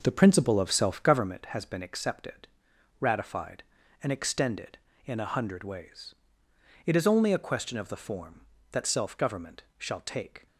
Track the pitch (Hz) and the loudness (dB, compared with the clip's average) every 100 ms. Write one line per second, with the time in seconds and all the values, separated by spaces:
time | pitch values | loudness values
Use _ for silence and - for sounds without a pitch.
0 | - - 196 185 120 104 92 - 101 - | 0 8 8 8 4 2 2 2 0 2
1 | - 139 95 92 - 113 - 95 90 - | 4 4 2 -6 -10 -10 -8 -10 -10 -6
2 | 127 - - - - _ _ _ _ _ | -6 -6 -14 -16 -20 _ _ _ _ _
3 | 127 107 - 92 82 90 - _ _ _ | 0 0 -2 -8 -8 -16 -20 _ _ _
4 | 139 139 - - 131 95 - - _ _ | -4 -2 -4 0 0 0 -10 -20 _ _
5 | - 113 104 135 110 92 98 95 82 - | -8 -6 -2 -2 -4 -6 -8 -10 -12 -20
6 | - _ _ _ _ _ _ - - 165 | -20 _ _ _ _ _ _ -8 0 2
7 | 185 220 220 180 - 127 - 120 98 98 | 4 4 4 2 0 -4 -4 -6 -6 -10
8 | - 98 82 87 - _ _ 131 - 135 | -6 -8 -8 -20 -20 _ _ -4 -2 -2
9 | 104 - 131 98 82 - _ _ - 92 | -4 -2 -2 -2 -10 -16 _ _ -8 -8
10 | - 127 87 - _ | -6 -8 -8 -16 _